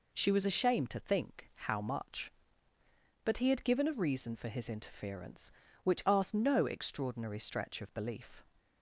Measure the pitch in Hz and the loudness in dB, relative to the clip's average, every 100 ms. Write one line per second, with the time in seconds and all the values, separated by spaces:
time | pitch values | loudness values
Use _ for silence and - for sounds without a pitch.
0 | _ - - 196 196 - 247 233 123 110 | _ 0 4 4 4 4 4 4 0 -4
1 | - 196 - - - - - 104 104 139 | 0 0 0 -12 -20 -8 -2 -2 -2 -4
2 | - - - _ _ _ _ _ _ _ | -6 -10 -10 _ _ _ _ _ _ _
3 | _ _ - 220 254 262 - 247 294 277 | _ _ -2 2 2 2 2 2 2 0
4 | 165 131 120 113 117 117 113 110 - - | 0 0 -2 -6 -6 -4 -4 -6 -8 -8
5 | 101 95 90 - - - - - - 180 | -6 -6 -8 -8 -10 -10 -20 -4 0 2
6 | - 202 190 208 240 269 123 - - - | 4 4 4 0 2 4 2 0 -2 0
7 | 131 120 113 104 - 113 - - 101 - | -4 -2 -4 -2 0 0 -4 -8 -8 -6
8 | 110 113 - - - _ _ _ | -6 -6 -12 -20 -20 _ _ _